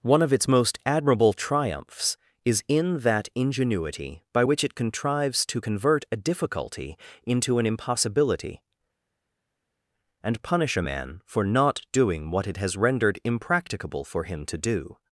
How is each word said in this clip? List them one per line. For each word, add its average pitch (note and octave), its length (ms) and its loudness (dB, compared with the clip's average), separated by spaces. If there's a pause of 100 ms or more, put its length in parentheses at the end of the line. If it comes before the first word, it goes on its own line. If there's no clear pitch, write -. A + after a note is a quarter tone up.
One D3 200 4
of C#3 100 2
its - 140 2
most B2 360 4
admirable C3+ 480 4
triumphs - 840 -4 (260)
is A#2 240 2
in E3 340 2
that A2 340 2
ingenuity G#2+ 880 -2 (100)
by A#2+ 100 4
which C3+ 220 2
it C#3+ 100 -2
contrives C#3+ 720 -2
to A#2 140 -4
convert A#2 540 0
a A#2+ 40 -4
difficulty F2 840 -6 (260)
into B2 320 0
an A#2 80 2
impossibility, A2+ 960 -2 (1600)
and A2+ 180 -4
punish E3+ 340 0
a F2+ 60 0
man C#2 460 -6
for G#2+ 180 -2
not C3 380 2 (100)
doing E2+ 380 2
what F#2+ 160 0
it F#2 100 -6
has G2 220 -4
rendered A2+ 460 2
impracticable A#2 800 -4
for - 180 -4
him E2 240 -8
to E2+ 100 -8
do. E2 400 -4 (180)